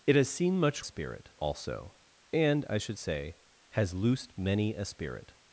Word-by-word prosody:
It 145 - +9
has 140 -3 +7
seen 180 +1 +2
much 145 -3 +3
spirit - - -8
also, 75 -1 -5 0.4
and, 150 -2 +4
I 105 - +1
should 105 0 -5
say, 75 -5 -4 0.3
has 105 -5 +1
loosed 120 +6 +1
many 100 +3 +2
a 100 -1 -5
spirit. - - -8
115 Hz, 165 wpm, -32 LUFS, 100-145 Hz, 0.4 s, It